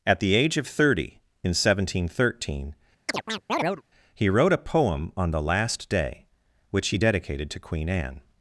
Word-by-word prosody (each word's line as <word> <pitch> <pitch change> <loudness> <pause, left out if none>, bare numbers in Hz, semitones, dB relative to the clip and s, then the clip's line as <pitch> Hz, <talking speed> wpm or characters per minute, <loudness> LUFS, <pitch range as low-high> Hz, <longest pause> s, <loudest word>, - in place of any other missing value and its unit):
At 100 -3 +4
the 100 -2 +2
age 150 +9 +4
of 150 - 0
thirty, 145 -1 +1 0.2
in 90 - 0
seventeen 95 -1 +2
thirteen, 70 -3 -2 1.4
he 100 - +1
wrote 175 - +5
a - - +3
Poem 85 - 0
on 90 -3 0
the 80 -2 -1
Last 110 +10 -1
Day, - - -2 0.4
which 100 - 0
he - - 0
dedicated 75 -10 0
to - - -8
Queen 80 -1 -6
Anne. 85 -9 -4
95 Hz, 155 wpm, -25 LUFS, 80-110 Hz, 1.4 s, wrote